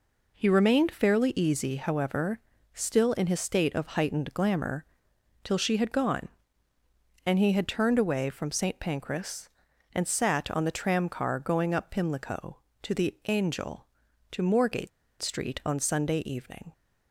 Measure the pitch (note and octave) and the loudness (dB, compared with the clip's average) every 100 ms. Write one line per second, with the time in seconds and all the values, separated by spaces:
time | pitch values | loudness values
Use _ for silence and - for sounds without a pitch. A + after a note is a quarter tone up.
0 | _ _ _ _ G#3 F#3+ G#3 B3+ E4 - | _ _ _ _ 4 6 6 6 4 2
1 | G3+ G#3+ B3+ G#3+ E3 C#3+ C3+ C3+ - D3+ | 2 4 2 2 2 2 -2 -4 -2 -2
2 | C#3 - E3+ A3+ _ _ _ - - A3+ | -2 -2 -4 -6 _ _ _ -10 2 4
3 | A#3 A#3 F3+ F3+ - G3 D#3+ - D#3 - | 4 2 0 0 0 2 2 0 -2 -2
4 | D#3 D3+ C#3 - G3+ F3+ - D3 - _ | 0 0 -4 -2 0 0 -2 -6 -10 _
5 | _ _ _ _ - F#3+ - A3 A3+ C4+ | _ _ _ _ -4 -2 0 0 0 0
6 | B3 - - _ _ _ _ _ _ _ | 0 -4 -8 _ _ _ _ _ _ _
7 | _ _ - F#3 G3+ G3 F#3 - A3+ A#3+ | _ _ 0 4 4 4 0 0 2 4
8 | G3 C3+ C3+ - D3+ - - - - C#3 | 2 0 -2 -4 -6 -2 -2 -2 -4 -4
9 | - D3 - - - _ _ _ _ - | -4 -6 -6 -12 -14 _ _ _ _ -4
10 | F3 - A3+ D3 - - D#3+ - G3+ F3+ | -2 0 0 0 -2 -2 -2 -2 0 0
11 | F3 - B2+ C3 C#3+ E3 E3+ E3+ - - | 0 -4 -4 -4 -2 0 0 -2 -2 -4
12 | E3+ C#3 - G2 - - _ _ - G3 | -2 -4 -6 -10 -10 -16 _ _ -6 -2
13 | F3 - - G#3 F#3 C#3 - - _ _ | -2 -4 -4 0 0 -2 -6 -10 _ _
14 | _ _ _ - F3+ A3 B3 - - _ | _ _ _ -2 2 2 2 -2 -8 _
15 | _ _ - - B2 - D3 C#3+ - D3+ | _ _ -8 -6 -6 -4 -4 -2 0 0
16 | D3 D#3+ - B2+ - - E3+ _ _ _ | 0 -2 -4 -8 -10 -18 -18 _ _ _
17 | _ | _